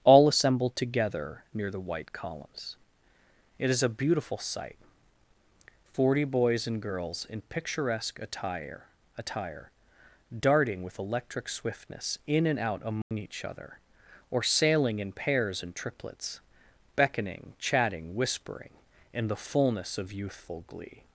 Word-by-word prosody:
All 140 +3 +13
assembled 125 -4 +5
together 120 -5 -2
near 105 -2 -3
the 95 - -7
white 85 -4 -7
columns. - - -10 0.8
It 130 - 0
is 130 0 +5
a 125 - +5
beautiful 145 +8 0
sight. - - -4 1.2
Forty 135 +2 +4
boys 120 -4 +2
and 115 -2 -3
girls 90 -4 -5
in 110 -1 -8
picturesque 135 -9 -2
attire - - -7 0.3
attire - - -7 0.7
darting 135 -9 +4
with 90 - -11
electric 120 +5 -5
swiftness - - -5
in 155 +2 +3
and 150 -5 +2
out 105 -4 -2
among 110 0 -4
each 105 -4 -8
other, - - -12 0.5
or - - 0
sailing 150 -9 +6
in 100 -2 -6
pairs 110 -8 0
and 90 0 -10
triplets, - - -8 0.6
beckoning, 115 -10 +1
chatting, 80 +3 +1
whispering 130 +2 -2 0.4
in 120 -2 -2
the 105 - -2
fullness 115 -6 0
of 95 -1 -7
youthful 100 -4 -9
glee. - - -15
115 Hz, 130 wpm, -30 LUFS, 100-135 Hz, 1.2 s, All